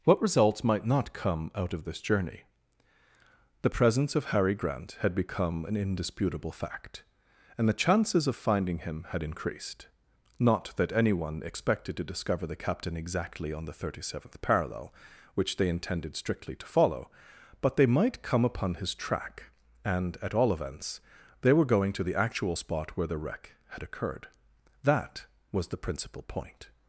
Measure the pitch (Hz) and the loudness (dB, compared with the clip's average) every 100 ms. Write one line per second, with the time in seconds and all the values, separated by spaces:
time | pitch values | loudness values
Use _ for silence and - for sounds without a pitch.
0 | - 180 208 147 107 - 117 107 110 139 | 6 4 4 6 6 4 2 2 2 0
1 | - - 101 82 80 - 90 85 80 80 | 0 -2 -2 0 -4 -4 -4 -4 -8 -10
2 | - 104 87 - _ _ _ _ _ _ | 0 0 0 -8 _ _ _ _ _ _
3 | _ _ _ _ _ _ 123 - 120 113 | _ _ _ _ _ _ -4 4 4 4
4 | 143 151 - 110 95 101 85 65 - - | 0 -2 0 2 2 2 -2 -4 -12 -2
5 | 101 92 90 - 87 82 82 104 98 92 | 0 0 -4 -2 -2 -2 -4 -2 -2 -2
6 | 90 - 95 80 82 - - - - - | -4 -2 -2 -2 -8 -8 -10 -10 -14 -20
7 | _ _ _ _ _ - 110 104 - 208 | _ _ _ _ _ 0 2 4 4 4
8 | 214 170 139 - - 104 90 85 85 80 | 4 2 0 -2 2 2 2 -2 -4 -8
9 | 82 87 78 78 - - - - - _ | -2 0 0 -2 -6 -6 -14 -14 -18 _
10 | _ _ _ _ 120 101 - - 85 110 | _ _ _ _ 4 4 0 -2 2 4
11 | 113 92 78 78 85 - - 110 - 85 | 4 2 -2 -6 -8 -6 -2 -2 -2 -6
12 | 82 82 - 87 80 78 - 87 87 82 | -6 -6 -2 -2 -2 -6 -6 -4 -6 -6
13 | 85 87 82 - 78 78 80 - 80 - | -4 -6 -6 -8 -6 -6 -8 -8 -8 -8
14 | - 73 - - - 104 69 55 64 - | -10 -10 -12 -10 2 2 2 -8 -14 -18
15 | - - - - - - 92 85 - 87 | -20 -20 -6 -2 -2 2 2 2 -2 -6
16 | 78 - - 95 - 65 - 160 143 65 | -4 -8 -6 -6 -6 -12 -2 2 2 2
17 | - - - - - - 131 - 131 127 | -10 -20 -20 -20 -20 -2 0 4 6 6
18 | 247 - - 120 120 - 95 85 92 - | 4 0 0 2 2 0 -4 -2 -6 -6
19 | - - - - - _ _ _ 104 92 | -4 -4 -4 -16 -20 _ _ _ -2 0
20 | 90 90 98 107 123 82 69 69 - - | -2 -4 -2 2 2 2 -4 -8 -12 -12
21 | _ - - _ 127 151 139 107 98 98 | _ -20 -20 _ 4 6 6 4 4 0
22 | 90 87 117 - 98 82 - 80 78 - | -2 0 -2 -2 -2 -4 -4 -6 -4 -4
23 | 82 80 76 - - _ _ - - - | -2 -2 -6 -10 -16 _ _ -14 -12 -6
24 | 95 - - _ _ _ _ _ 135 143 | -6 -6 -16 _ _ _ _ _ 2 2
25 | - - - _ _ 98 85 90 - 78 | -2 -14 -18 _ _ -4 -2 -6 -6 -6
26 | - - - - - _ - _ | -8 -14 -8 -10 -10 _ -20 _